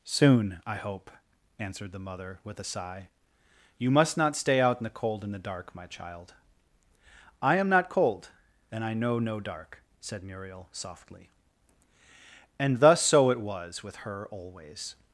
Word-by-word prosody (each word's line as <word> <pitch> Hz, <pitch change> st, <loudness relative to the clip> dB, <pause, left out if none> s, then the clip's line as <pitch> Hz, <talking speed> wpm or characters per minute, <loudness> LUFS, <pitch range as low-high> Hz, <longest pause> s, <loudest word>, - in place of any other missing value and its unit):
"Soon, 110 Hz, -, +4 dB
I 110 Hz, -1 st, -6 dB
hope," 100 Hz, -1 st, -10 dB, 0.5 s
answered 100 Hz, -2 st, -10 dB
the 100 Hz, -, -13 dB
mother, 95 Hz, 0 st, -12 dB
with 105 Hz, -1 st, -14 dB
a -, -, -10 dB
sigh. 90 Hz, +1 st, -9 dB, 0.7 s
"You 125 Hz, +1 st, 0 dB
must 155 Hz, +3 st, +4 dB
not 150 Hz, -1 st, +2 dB
stay 135 Hz, -3 st, +2 dB
out 125 Hz, -1 st, +4 dB
in 115 Hz, -, -9 dB
the 110 Hz, -, -6 dB
cold 110 Hz, -2 st, -5 dB
and 100 Hz, 0 st, -7 dB
the -, -, -9 dB
dark, 90 Hz, -2 st, -11 dB
my 90 Hz, 0 st, -15 dB
child." 85 Hz, 0 st, -15 dB, 1.1 s
"I -, -, +4 dB
am 195 Hz, 0 st, +1 dB
not 185 Hz, -1 st, +4 dB
cold, -, -, 0 dB, 0.4 s
and 110 Hz, 0 st, -7 dB
I 110 Hz, 0 st, -4 dB
know 120 Hz, +1 st, -1 dB
no 110 Hz, -2 st, -4 dB
dark," 105 Hz, 0 st, -13 dB, 0.2 s
said 105 Hz, -3 st, -10 dB
Muriel, 95 Hz, -1 st, -15 dB
softly. -, -, -14 dB, 1.3 s
And 140 Hz, -3 st, 0 dB
thus 160 Hz, +3 st, +9 dB
so 140 Hz, -5 st, +6 dB
it 125 Hz, -2 st, 0 dB
was 95 Hz, -3 st, -9 dB
with 100 Hz, -, -14 dB
her 105 Hz, -1 st, -10 dB
always. 90 Hz, -6 st, -13 dB
105 Hz, 165 wpm, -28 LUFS, 95-125 Hz, 1.3 s, thus